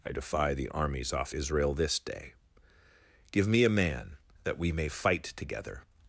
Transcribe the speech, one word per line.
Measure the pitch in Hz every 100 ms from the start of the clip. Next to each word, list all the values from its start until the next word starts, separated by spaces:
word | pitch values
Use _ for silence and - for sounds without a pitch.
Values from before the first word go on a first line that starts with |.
I | -
defy | 65 - 78 73
the | 69 64
armies | 76 76 67 60
off | 65 -
Israel | 76 67 73 71
this | 73 80 -
day; | - - - _ _ _ _ _ _ _ _ _ _
give | 104 101
me | 117
a | 117
man, | 104 87 64 50 - _ -
that | - -
we | 85
may | 80 76
fight | - 95 90
together. | - - - 55 - - - _